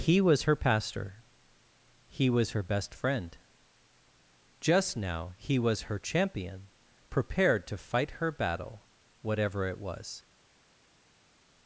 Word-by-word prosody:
He 170 +3 +6
was 165 -8 +6
her 155 0 +5
pastor 105 -5 0 0.9
he 135 - +1
was 120 -3 +3
her 105 - -2
best 100 +2 -3
friend; 125 -10 -2 1.2
just 190 -1 +3
now 90 -4 -5
he 135 +3 0
was 115 -3 +1
her 105 -2 -5
champion, 100 - -2 0.5
prepared - - +2
to - - -6
fight 125 +5 -1
her 165 -1 -2
battle, 95 - -4 0.4
whatever 105 -3 -1
it 90 - -5
was. - - -9
110 Hz, 120 wpm, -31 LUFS, 95-145 Hz, 1.2 s, He